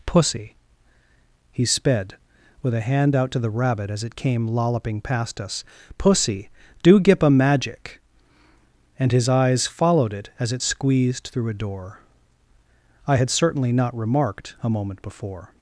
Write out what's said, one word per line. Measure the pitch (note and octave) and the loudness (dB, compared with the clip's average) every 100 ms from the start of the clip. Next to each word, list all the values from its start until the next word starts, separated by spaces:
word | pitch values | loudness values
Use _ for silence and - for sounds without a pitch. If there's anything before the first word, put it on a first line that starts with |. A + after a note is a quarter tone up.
"Pussy!" | - F3 D#3 A2 G#2+ _ _ _ _ _ _ _ _ _ _ | 2 2 2 -4 -14 _ _ _ _ _ _ _ _ _ _
he | - | -4
sped, | A#2+ - D3 A#2 F#2+ - _ _ _ _ | -2 0 0 0 -4 -16 _ _ _ _
with | C3 | -4
a | A#2 | -4
hand | A2 C#3 C#3+ | -2 2 2
out | C#3 C3 | 2 0
to | C3 | -2
the | A2+ | -2
rabbit | A2 B2+ G#2+ G2+ | -2 -2 -2 -6
as | G#2 | -8
it | A#2 | -10
came | - C#3 A#2+ A2+ | -4 -2 0 -2
lolloping | A#2+ A#2 A#2+ A#2 G#2+ | -2 -2 -2 -4 -8
past | - B2 A#2 - | -4 -6 -6 -10
us; | G2 - - - - - | -10 -12 -14 -20 -20 0
"Pussy, | G3 F#3+ - G2 - - - - | 2 2 0 -6 -10 -20 -20 2
do | E3+ G3+ | 6 8
Gip | F#3 F#3 | 6 4
a | D3+ | 6
magic!" | C3+ C3+ C#3+ A#2+ - - - _ _ _ _ _ _ _ _ _ - | 4 4 2 -2 -12 -20 -20 _ _ _ _ _ _ _ _ _ -4
and | C3 | 0
his | B2 A#2+ | 2 2
eyes | C3 B2+ B2+ - | 2 2 0 -2
followed | - E3+ E3+ A2+ | 0 2 2 0
it | G2+ - - | -4 -14 -8
as | A#2+ | -6
it | B2+ | -4
squeezed | - - C3+ C3 B2+ B2 - | -6 -2 0 2 0 -2 -8
through | B2+ A2+ | -6 -6
a | |
door | G#2 G#2+ G2 F#2 - _ _ _ _ _ _ _ _ _ _ - | -6 -8 -10 -14 -18 _ _ _ _ _ _ _ _ _ _ 0
I | |
had | C3+ B2+ | 0 2
certainly | - E3 D3+ B2+ | 0 0 0 0
not | B2 A#2+ A#2+ | 0 0 -2
remarked | A2 C#3 B2+ - - - | -2 0 0 -4 -18 -6
a | A#2+ | -4
moment | A2 G2+ G2 | -2 -4 -10
before. | G#2 - G#2 F#2 F2 _ | -14 -12 -12 -12 -16 _